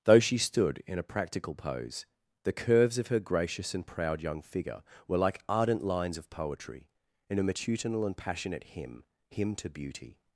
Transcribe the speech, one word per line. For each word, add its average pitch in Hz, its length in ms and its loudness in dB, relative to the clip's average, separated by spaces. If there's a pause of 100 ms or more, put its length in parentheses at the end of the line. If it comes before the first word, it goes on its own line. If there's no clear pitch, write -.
Though 110 140 12
she 117 200 2
stood 85 480 2
in 92 100 -4
a 85 60 -2
practical 90 500 -6
pose, 62 540 -8 (360)
the 95 100 0
curves 117 440 6
of 120 100 -2
her 117 120 0
gracious 90 560 -2
and 92 100 -4
proud 80 380 -4
young 78 180 -4
figure 69 400 -8 (260)
were 90 120 0
like 92 280 2
ardent 113 360 2
lines 90 340 -2
of 80 140 -14
poetry 69 580 -8 (400)
in 98 80 -2
a 98 60 2
matutinal 110 640 -2
and 95 100 -4
passionate 90 460 -6
hymn 62 400 -12 (260)
hymn 104 280 -2
to - 120 -8
beauty. 69 520 -12 (140)